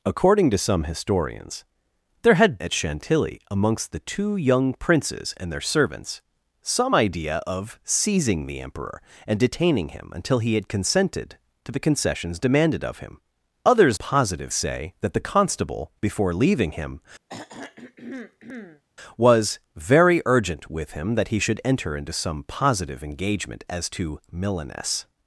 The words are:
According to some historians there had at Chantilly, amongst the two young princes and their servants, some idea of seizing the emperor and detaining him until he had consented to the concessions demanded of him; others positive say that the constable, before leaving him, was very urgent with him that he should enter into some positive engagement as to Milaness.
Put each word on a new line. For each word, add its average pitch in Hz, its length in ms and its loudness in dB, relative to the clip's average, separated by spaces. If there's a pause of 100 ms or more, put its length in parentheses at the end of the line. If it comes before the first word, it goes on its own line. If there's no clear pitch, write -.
According 185 460 4
to 101 80 2
some 90 280 0
historians 73 760 -4 (600)
there 226 120 8
had 165 240 4
at 85 160 -6
Chantilly, 82 680 -2 (100)
amongst 104 420 0
the 85 80 -8
two 208 360 -4
young 131 380 2
princes - 640 0
and 90 120 -6
their 71 120 -6
servants, 87 580 -2 (420)
some 247 340 0
idea 85 520 0
of 92 380 -6
seizing 120 640 0
the 67 140 -8
emperor 67 400 -10 (260)
and 107 120 0
detaining 123 500 2
him - 240 -14
until 123 260 0
he 113 160 0
had 104 140 -2
consented - 680 -2 (280)
to - 60 -10
the 131 80 -6
concessions 85 600 0
demanded 135 460 2
of 60 140 -8
him; - 200 -16 (460)
others 196 340 8
positive 92 600 0
say 69 540 -4
that 101 100 -2
the - 80 0
constable, 76 800 -2
before 92 320 0
leaving 117 380 2
him, 69 280 -8 (2250)
was 113 420 4 (160)
very 160 520 6
urgent 98 420 0
with 78 220 -8
him 92 240 -4
that 104 140 0
he 107 100 0
should 107 260 -2
enter 123 320 -2
into 73 160 -8
some 76 300 -6
positive 90 600 -2
engagement 73 640 -6
as 87 220 -6
to 78 300 -6 (120)
Milaness. 87 760 -6 (200)